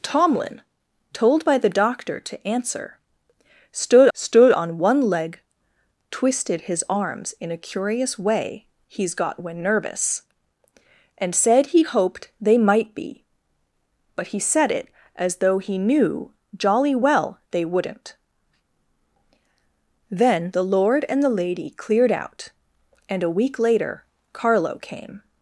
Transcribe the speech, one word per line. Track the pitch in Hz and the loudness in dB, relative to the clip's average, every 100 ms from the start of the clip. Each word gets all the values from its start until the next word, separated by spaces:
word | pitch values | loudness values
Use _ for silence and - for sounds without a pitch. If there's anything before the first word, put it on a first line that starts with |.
Tomlin, | - 285 349 214 - - _ _ _ _ _ | -2 0 2 0 -4 -12 _ _ _ _ _
told | - 226 311 | 0 2 4
by | 320 262 | 2 2
the | 214 | 2
Doctor | 196 214 247 - - | 2 0 -2 -10 -10
to | - - 196 | -12 -12 -6
answer, | 240 240 - - - _ _ _ _ _ _ _ | -6 -6 -10 -14 -18 _ _ _ _ _ _ _
stood | - - 247 269 | -12 6 8 8
stood | - - 226 247 | 4 2 6 6
on | 165 170 165 | 6 -2 -2
one | 185 277 | 0 2
leg, | 240 170 165 170 _ _ _ _ _ _ _ | 0 -2 -4 -12 _ _ _ _ _ _ _
twisted | - 262 254 - 170 | -2 -2 -2 -4 -6
his | - 175 - | -4 -6 -2
arms | 202 185 - - - | -2 -4 -6 -12 -12
in | 165 | -10
a | 165 | -10
curious | - 202 196 233 254 - | -8 -6 -4 -4 -4 -4
way | 190 214 120 - _ _ _ | -2 -2 -4 -10 _ _ _
he's | - 180 | -6 -6
got | - 165 - | -4 -6 -6
when | 175 170 | -12 -6
nervous, | 175 214 - - - - _ _ _ _ _ _ _ _ _ _ | -2 -2 -2 -6 -6 -6 _ _ _ _ _ _ _ _ _ _
and | 185 | -4
said | 175 226 240 277 | 0 4 4 4
he | 339 | 2
hoped | 320 240 185 - - _ | 2 0 -2 -4 -20 _
they | 214 240 | 2 4
might | 208 214 220 | 6 2 0
be; | - - - _ _ _ _ _ _ _ _ _ | -10 -12 -14 _ _ _ _ _ _ _ _ _
but | - 175 | -12 -8
he | 202 | -6
said | - 311 285 | -2 0 0
it | - - _ _ | -2 -8 _ _
as | - 180 - | -6 -6 0
though | 190 190 | 0 0
he | 196 190 | -4 -2
knew | 202 294 185 - - _ _ 196 | 0 2 2 0 -10 _ _ -4
jolly | 202 220 285 | 0 2 2
well | 254 269 269 147 - _ | 2 2 2 0 -10 _
they | 175 | -4
wouldn't. | 170 180 - - - _ _ _ _ _ _ _ _ _ _ _ _ _ _ _ _ _ _ _ _ | -2 -2 -4 -12 -20 _ _ _ _ _ _ _ _ _ _ _ _ _ _ _ _ _ _ _ _
Then | 180 247 175 175 | 0 2 2 -2
the | 180 | -2
lord | 185 190 196 285 - | 0 2 2 0 0
and | 269 | 0
the | 285 | 0
lady | 208 180 180 139 | 0 -2 -4 -8
cleared | - - 220 247 | -14 -2 2 2
out, | 202 - - - _ _ _ _ _ - | 0 -6 -14 -20 _ _ _ _ _ -8
and | 190 | -4
a | 170 | -2
week | 170 262 269 | 0 -2 0
later | 226 220 - - _ _ _ | 0 2 -2 -8 _ _ _
Carlo | - 233 220 160 - | -2 2 2 0 -6
came. | - - - 202 _ _ | -14 -16 -16 -20 _ _